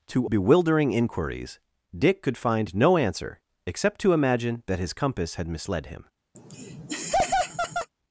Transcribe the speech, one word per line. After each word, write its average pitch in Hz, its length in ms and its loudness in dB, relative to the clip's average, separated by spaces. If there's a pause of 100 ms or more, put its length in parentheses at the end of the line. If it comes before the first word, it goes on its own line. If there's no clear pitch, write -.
To 127 200 0
bewildering 143 680 4
inquiries 76 680 -4 (380)
Dick 180 240 2
could 120 160 -4
find 110 360 0
no 160 240 6
answer 90 420 -2 (260)
except 202 340 -2
to 185 140 4
imagine 120 540 2
that 92 120 -2
his 90 140 -4
compass 120 400 -2
had 82 140 -6
misled 80 400 -6
him. 76 220 -16 (2000)